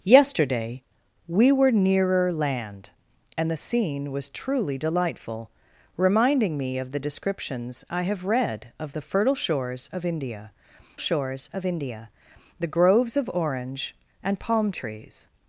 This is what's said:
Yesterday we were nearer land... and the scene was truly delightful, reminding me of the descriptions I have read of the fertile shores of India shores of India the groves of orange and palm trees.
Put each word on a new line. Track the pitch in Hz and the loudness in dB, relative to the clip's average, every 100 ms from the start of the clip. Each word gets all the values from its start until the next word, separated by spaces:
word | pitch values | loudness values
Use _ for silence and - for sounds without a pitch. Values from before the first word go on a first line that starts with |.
Yesterday | 185 262 269 - 139 123 113 127 _ _ _ _ - | 10 8 8 2 0 0 -4 -10 _ _ _ _ -2
we | 170 254 | 4 4
were | 269 269 | 6 4
nearer | 220 190 190 185 185 180 | 4 4 4 2 2 2
land... | 160 143 127 107 98 - _ _ _ _ - | 0 -2 -2 -6 -12 -16 _ _ _ _ -4
and | 160 | -2
the | 160 | 0
scene | - 240 190 143 143 | 0 0 0 -2 -4
was | 139 - | -4 -6
truly | - - 277 160 | -8 -2 -2 -2
delightful, | 135 156 175 180 - - 113 113 _ _ _ _ | -2 -2 0 -2 -4 -8 -8 -10 _ _ _ _
reminding | - 185 208 254 285 202 147 | 0 2 4 2 2 0 0
me | 131 131 | -2 -4
of | 127 | -4
the | 143 | -4
descriptions | 147 - 196 196 - 127 120 127 - | -4 -4 -4 -6 -6 -6 -6 -10 -6
I | 175 | -4
have | 180 196 | -2 -4
read | 185 233 180 107 - - | -2 0 0 -4 -10 -10
of | 151 | -8
the | 151 | -8
fertile | - 190 220 | -2 0 2
shores | 277 - 147 123 127 - | 0 0 -2 -2 -4 -6
of | 180 170 | -4 -4
India | 165 135 104 107 _ _ - - - | -4 -6 -8 -12 _ _ -20 -20 -10
shores | - 160 131 135 - | -2 0 0 -4 -6
of | 190 180 | -4 -2
India | 170 135 110 107 _ _ - - _ | -2 -4 -8 -14 _ _ -20 -20 _
the | 165 | -2
groves | 165 180 214 240 | 4 6 6 4
of | 285 226 | -2 -2
orange | 180 160 131 127 135 - - _ _ | -2 -2 -2 -6 -6 -8 -12 _ _
and | 190 202 | -4 -2
palm | - 226 214 | 0 2 2
trees. | - 117 107 - - - _ | -2 -8 -10 -12 -14 -14 _